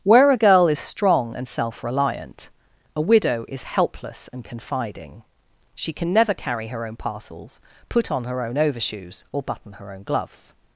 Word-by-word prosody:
Where 245 +8 +9
a 265 - +4
girl 190 -5 +7
is 150 -2 +1
strong 135 - +2
and 125 - -7
self 115 -2 -1
reliant, 135 +3 -2 0.5
a 150 - 0
widow 165 - +3
is 135 -1 -4
helpless - - -2
and 125 -1 -10
confiding. 115 0 -7 0.5
She 160 - -4
can 170 +2 -3
never 220 +1 +5
carry 115 -9 -5
her 115 -1 -6
own 110 - -10
parcels, - - -9 0.3
put 235 -1 +1
on 125 - -2
her 125 +1 -4
own 120 +2 -4
overshoes, 110 - -1
or 140 - -4
button 105 -5 -8
her 100 0 -14
own 95 0 -13
gloves. - - -3
130 Hz, 175 wpm, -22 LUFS, 115-180 Hz, 0.5 s, Where